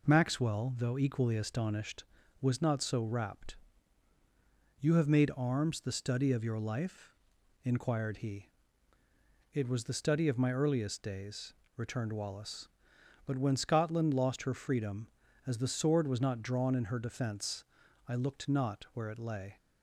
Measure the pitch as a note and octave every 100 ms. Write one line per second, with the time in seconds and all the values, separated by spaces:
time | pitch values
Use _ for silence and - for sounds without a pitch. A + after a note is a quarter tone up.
0 | - D#3 E3+ - A#2+ G#2 B2+ B2 A#2+ C3+
1 | C#3 C3+ A#2+ A2 G#2 - A2 G#2+ G#2 -
2 | - - _ _ C3+ B2 D#3+ C#3 - B2+
3 | A2+ A#2+ G#2 - - - - _ _ _
4 | _ _ _ _ _ _ _ _ D3 E3+
5 | D3 D3+ D3 - B2 C3 D#3+ - B2+ -
6 | - B2 C#3 A#2+ A2+ A2 A2 A2+ F#3 -
7 | - _ _ _ _ _ B2+ A#2+ - A2+
8 | A2 G#2 A2+ G2+ - _ _ _ _ _
9 | _ _ _ _ _ D3+ B2+ B2+ A2+ B2+
10 | - D3 D#3+ A#2+ B2+ B2+ D3 C3+ G2+ -
11 | G#2+ F#2+ G2 - - _ _ - A2+ B2+
12 | A2 G#2+ G2+ F#2+ G#2+ - - _ _ _
13 | - - - C3 C#3 C3+ - D#3 E3 E3
14 | D#3+ C3 C3 B2+ C3+ B2 - B2+ G#2+ G2+
15 | A2+ _ _ _ - A2+ B2+ - D#3+ E3
16 | D3 B2 C3+ A#2+ A2 B2+ C3 C3 A2 B2
17 | A2+ - A#2 G#2 - - _ _ _ _
18 | - B2 C3+ - - C#3 A#2+ G2+ - -
19 | A2 A2+ A#2 G#2 G2 - _ _